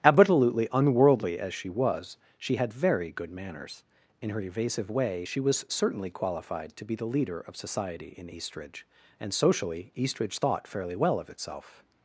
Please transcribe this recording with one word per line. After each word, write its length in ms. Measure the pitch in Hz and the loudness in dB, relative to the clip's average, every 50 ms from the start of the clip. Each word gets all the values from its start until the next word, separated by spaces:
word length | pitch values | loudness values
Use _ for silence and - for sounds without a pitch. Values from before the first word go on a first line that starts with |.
| - | 8
Absolutely 640 | 147 147 156 202 196 185 147 123 120 120 113 113 - - | 8 10 10 8 8 8 6 6 6 4 2 -2 2 2
unworldly 640 | 131 139 147 127 120 135 143 139 110 104 90 85 - | 4 4 6 6 8 8 8 6 6 2 -4 -2 -2
as 140 | - 95 - | -4 -6 -6
she 160 | - - 92 | -8 -8 -6
was, 480 | 87 113 131 117 85 80 90 - - _ _ _ _ _ | -2 0 0 0 0 -2 -6 -12 -18 _ _ _ _ _
she 160 | - - 135 | -4 -4 -2
had 180 | 139 127 113 | -2 -2 -4
very 400 | 107 127 165 185 143 92 87 82 | -2 0 0 2 2 0 -2 -6
good 220 | 73 - 87 82 90 | -6 -8 -8 -8 -8
manners; 500 | 92 95 95 80 73 69 - - - _ _ _ _ _ _ _ _ | -10 -10 -10 -10 -12 -12 -14 -16 -20 _ _ _ _ _ _ _ _
in 80 | - 107 | -8 -4
her 100 | 101 110 | -4 -4
evasive 500 | 95 92 90 110 117 120 - - 101 98 | -6 -4 -4 -4 -4 -2 -2 -4 -6 -2
way 360 | 107 131 131 107 92 87 90 | -2 -2 0 0 -2 -4 -6
she 160 | - - 139 | -4 -4 0
was 260 | 131 139 135 - - | 0 2 0 0 -2
certainly 440 | _ - - 208 196 - 101 98 90 | _ -2 0 0 -2 0 -4 -8 -8
qualified 640 | - - - 92 87 80 - - 90 82 80 78 _ | -4 -4 -4 -2 -2 -4 -6 -8 -8 -8 -8 -10 _
to 100 | - 110 | -14 -6
be 80 | 107 113 | -6 -6
the 160 | 110 113 113 | -4 -4 -2
leader 300 | 123 147 135 95 87 82 | 0 -2 -2 -2 -4 -10
of 160 | - - - | -10 -12 -14
society 580 | - - 101 - - 101 90 85 82 80 82 - | -12 -10 -6 -4 -4 -4 -4 -6 -10 -12 -14 -14
in 140 | - 90 85 | -14 -14 -14
Eastridge, 580 | 82 82 - - - 80 73 73 - - - _ _ _ _ _ _ _ | -12 -12 -12 -10 -10 -12 -14 -12 -16 -18 -20 _ _ _ _ _ _ _
and 140 | - 101 | -8 -6
socially 600 | - - - 165 185 - - 87 82 85 95 - _ | -2 2 4 4 4 2 -2 -4 -4 -6 -10 -12 _
Eastridge 420 | - 127 131 - - 117 101 - - | -4 -4 -4 -2 -4 -4 -4 -2 0
thought 300 | - 139 104 - - - | 0 0 0 -2 -4 -8
fairly 280 | - 104 92 87 87 | -8 -6 -6 -6 -2
well 220 | 98 143 180 139 90 | 0 0 0 0 -2
of 120 | 82 85 | -4 -8
itself. 520 | 80 - - - 76 71 - - - - _ _ _ _ | -14 -14 -12 -10 -10 -12 -14 -16 -20 -20 _ _ _ _